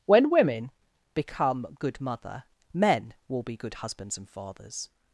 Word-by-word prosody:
When 225 +9 +9
women 135 - +5 0.4
become 130 -5 0
good 140 -2 -4
mother, 125 0 -7 0.3
men 180 - +4
will 130 -2 -3
be 115 -1 -8
good 115 0 -9
husbands 100 -3 -6
and 100 +1 -16
fathers. 95 -1 -10
125 Hz, 140 wpm, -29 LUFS, 110-150 Hz, 0.4 s, When